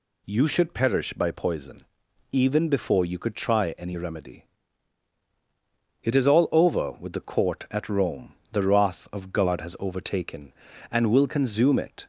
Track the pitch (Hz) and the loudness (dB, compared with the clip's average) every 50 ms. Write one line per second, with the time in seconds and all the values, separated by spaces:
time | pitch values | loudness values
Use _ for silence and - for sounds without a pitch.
0 | _ _ _ _ _ - 104 113 143 151 - - 175 170 _ - 131 127 104 85 | _ _ _ _ _ -4 0 2 2 2 2 0 0 0 _ 0 0 2 2 0
1 | 73 - - - 90 87 80 - - 90 85 76 67 69 - - - _ _ _ | -2 -4 -4 -2 -2 -2 -2 -2 -4 -4 -4 -4 -8 -14 -18 -20 -20 _ _ _
2 | _ _ _ _ _ _ - 131 127 131 135 156 170 160 139 123 - - 107 95 | _ _ _ _ _ _ 0 2 2 2 2 0 0 0 -2 -2 0 0 2 2
3 | 90 87 90 87 - 117 107 - - - 113 110 98 85 78 - 87 90 90 85 | 2 0 -4 -4 -4 -6 -6 -4 -2 0 2 2 2 -2 -4 -6 -8 -6 -6 -6
4 | 87 85 80 78 71 - 64 - _ _ _ _ _ _ _ _ _ _ _ _ | -6 -6 -8 -10 -12 -14 -20 -20 _ _ _ _ _ _ _ _ _ _ _ _
5 | _ _ _ _ _ _ _ _ _ _ _ _ _ _ _ _ _ _ _ _ | _ _ _ _ _ _ _ _ _ _ _ _ _ _ _ _ _ _ _ _
6 | _ 117 117 135 123 139 143 165 170 - - 160 175 175 120 90 73 69 62 - | _ 0 0 2 4 6 6 4 4 4 4 4 4 4 2 0 -2 -2 -6 -8
7 | 82 90 85 92 - - - - 101 90 82 _ - _ - 107 - - 104 98 | -10 -8 -8 -8 -10 -2 0 0 0 0 -2 _ -10 _ -6 -6 -4 -2 0 0
8 | 95 87 73 65 62 - _ _ _ _ - 104 95 95 101 101 104 95 - - | 0 0 -2 -8 -14 -18 _ _ _ _ -4 0 2 4 4 4 4 2 -2 -8
9 | - - - 104 92 98 - 107 98 90 90 85 80 85 82 - 101 95 87 92 | -16 -10 -10 -10 -10 -4 -2 0 2 2 0 -2 -4 -10 -10 -6 -6 -6 -6 -6
10 | - - - 95 85 - - 76 73 67 _ _ - - - - - - - 120 | -6 -2 -4 -4 -4 -4 -10 -12 -14 -16 _ _ -20 -20 -20 -20 -16 -4 -2 0
11 | 117 107 107 135 143 131 - 147 139 117 101 107 120 143 139 104 67 - _ - | 2 4 6 4 4 4 2 0 0 0 2 2 4 4 4 2 0 -4 _ -18
12 | - | -18